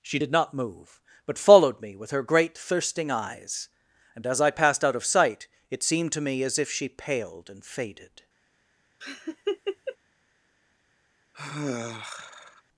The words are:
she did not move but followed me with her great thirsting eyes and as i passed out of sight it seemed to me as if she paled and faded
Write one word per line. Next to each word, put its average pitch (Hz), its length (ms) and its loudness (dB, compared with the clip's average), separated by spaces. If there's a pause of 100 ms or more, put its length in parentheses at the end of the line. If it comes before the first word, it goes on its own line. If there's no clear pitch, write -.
she - 180 -6
did 139 140 -2
not 160 240 0
move 101 460 -10 (260)
but 147 120 -6
followed 170 420 10
me 104 160 -14
with 107 140 -14
her 139 120 -2
great 165 340 2
thirsting 165 540 -4
eyes - 580 -6 (460)
and 113 120 -14
as 131 160 0
i 147 80 6
passed 147 340 2
out 135 120 2
of 117 100 -6
sight 156 420 2 (220)
it 123 140 -6
seemed 165 280 0
to 151 100 -4
me 135 220 -2
as 135 140 -2
if 143 120 -2
she 135 200 -6
paled 92 580 -6
and 101 160 -20
faded 98 600 -12 (4000)